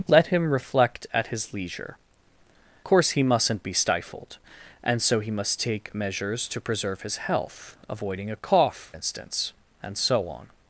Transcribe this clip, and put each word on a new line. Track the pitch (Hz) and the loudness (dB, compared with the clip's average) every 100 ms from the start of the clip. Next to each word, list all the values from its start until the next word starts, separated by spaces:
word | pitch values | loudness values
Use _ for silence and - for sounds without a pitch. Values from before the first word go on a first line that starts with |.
| 202 | 8
Let | 156 - | 6 8
him | 175 165 | 2 2
reflect | 135 - 135 120 - - | 0 2 4 4 2 -4
at | 113 - | -2 -2
his | 113 - | -6 -6
leisure. | 101 90 - - - _ _ _ _ _ _ _ _ | -6 -6 -8 -12 -14 _ _ _ _ _ _ _ _
Course | - 190 160 | 4 4 6
he | 147 | 2
mustn't | 131 120 - 107 | 4 4 2 -2
be | 92 | -2
stifled, | 92 - 87 - - - - - - - - | -2 0 0 -4 -14 -14 -20 -20 -20 -20 -6
and | - 120 | 0 0
so | - 113 | 2 0
he | 104 | 0
must | 104 101 - | -2 -2 -2
take | 120 107 - | -2 -4 -6
measures | 104 101 95 98 110 - | -4 -4 -4 -4 -4 -6
to | 110 | -6
preserve | - 110 101 95 | -4 -2 -2 -6
his | 104 - | -8 -8
health, | - 156 - - - - - | -2 -2 -2 -12 -20 -20 -12
avoiding | 113 101 95 104 | -6 -4 -4 -6
a | 110 | -8
cough, | - 190 135 - - | 2 4 4 0 -16
instance, | 80 - - - - - - _ _ | -8 -8 -8 -8 -6 -6 -10 _ _
and | 101 104 | -10 -4
so | - 123 87 | 2 2 0
on.... | 64 95 - | -10 -14 -20